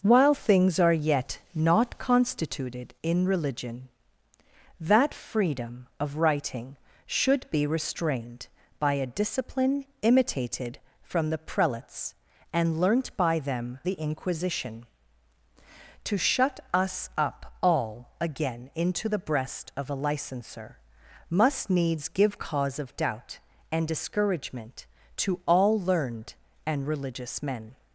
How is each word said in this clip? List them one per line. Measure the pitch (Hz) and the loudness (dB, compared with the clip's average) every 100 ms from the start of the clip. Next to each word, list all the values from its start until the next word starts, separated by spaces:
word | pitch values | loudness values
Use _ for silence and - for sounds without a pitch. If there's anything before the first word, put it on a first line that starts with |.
While | 196 247 285 | 6 6 6
things | 285 - 190 185 165 | 4 4 6 6 4
are | 170 | 4
yet | 165 151 143 - - _ | 4 2 0 -2 -12 _
not | 156 160 180 254 - | 0 4 4 2 -4
constituted | - 247 247 - 156 - 127 123 123 - | 2 2 2 -2 -6 -4 -6 -8 -14 -6
in | 165 175 185 | 0 2 2
religion, | 190 147 123 120 120 127 _ _ _ _ _ _ _ - - | 0 0 -4 -8 -10 -14 _ _ _ _ _ _ _ -20 -10
that | 160 214 269 | 4 4 4
freedom | - - 220 185 131 120 120 123 _ | -2 -4 0 0 0 -6 -10 -18 _
of | 147 147 | -4 2
writing | 160 147 - 123 127 139 _ _ | 2 2 -4 -8 -10 -16 _ _
should | - - - 269 - | -8 0 2 2 2
be | 151 147 | 0 0
restrained | 156 - - 165 127 117 120 - _ _ _ | -2 -4 -2 -2 -2 -6 -14 -18 _ _ _
by | 143 | 0
a | 143 | 0
discipline | 131 - 208 - - - 262 277 269 _ | -2 -2 -2 -2 -4 0 0 0 -6 _
imitated | 226 254 254 - 120 - 123 - _ _ | 4 6 4 -2 -4 -4 -8 -8 _ _
from | - 170 156 | -4 -2 0
the | 156 | -4
prelates | - - 165 117 - - - _ _ _ _ | -4 0 0 0 -10 -12 -12 _ _ _ _
and | 170 165 160 | 0 2 2
learnt | 185 240 - | 2 2 0
by | - 170 165 | 0 0 0
them | 139 123 120 123 | -2 -4 -4 -4
the | 143 | -4
Inquisition, | 135 151 156 185 165 175 - 117 113 120 _ _ _ _ _ _ _ - - - - | -2 -4 -2 -2 -2 -2 -4 -8 -12 -16 _ _ _ _ _ _ _ -20 -20 -20 -14
to | - 202 | -4 -2
shut | - - 262 - - | 0 2 0 0 -4
us | 185 185 - - - | -2 -2 -4 -8 -2
up | 147 - - - | -2 -4 -18 0
all | 185 156 113 110 127 _ | 2 2 0 -8 -18 _
again | 165 139 143 120 127 160 | -6 -2 -4 -4 -10 -2
into | 175 180 220 | -2 0 -2
the | 202 | -4
breast | - 147 131 - - - | 0 -2 -2 -10 -10 -8
of | 135 | -6
a | 139 | -4
licenser, | 147 147 - 123 - - 110 - _ _ - - - | -2 -4 -6 -10 -10 -14 -14 -18 _ _ -20 -20 -2
must | 170 247 - - | 4 4 2 0
needs | 180 170 160 - | 2 2 0 -4
give | - 208 - | 2 2 0
cause | - 147 139 135 | -4 -2 -2 -2
of | 135 - | -8 -2
doubt | 143 113 - - _ _ _ | -4 -4 -12 -20 _ _ _
and | 165 160 | -2 -2
discouragement | 160 - 214 208 170 - 127 110 - - _ _ - | -4 -4 -2 0 -2 -6 -10 -12 -16 -20 _ _ -6
to | - 175 - | -4 -2 2
all | 175 202 220 | 4 4 2
learned | 180 180 131 117 113 - _ _ - | 2 0 0 -6 -10 -18 _ _ -4
and | 147 135 | -2 -2
religious | 151 135 123 123 - | -4 -4 -8 -10 -6
men. | 147 120 110 123 _ | -6 -6 -10 -20 _